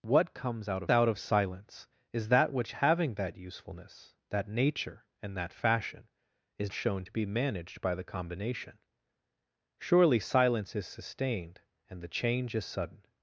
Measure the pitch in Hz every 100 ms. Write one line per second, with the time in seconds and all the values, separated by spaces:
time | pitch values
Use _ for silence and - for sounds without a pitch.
0 | 110 143 175 - 127 117 104 95 95 120
1 | 117 104 - 104 98 92 104 - - _
2 | _ 117 107 123 156 131 117 - 143 170
3 | 156 104 92 87 92 - - 87 87 -
4 | - _ _ 104 104 113 139 - - -
5 | _ _ 101 95 90 - 113 113 - -
6 | - _ _ _ _ - 104 - 113 95
7 | 92 113 101 107 139 98 82 - 92 90
8 | 90 92 87 87 110 120 - - _ _
9 | _ _ _ _ _ _ _ _ - 180
10 | 170 120 - 131 127 117 101 107 - -
11 | - - 135 107 85 - _ _ _ 90
12 | 85 - 120 123 123 110 - - 87 -
13 | _ _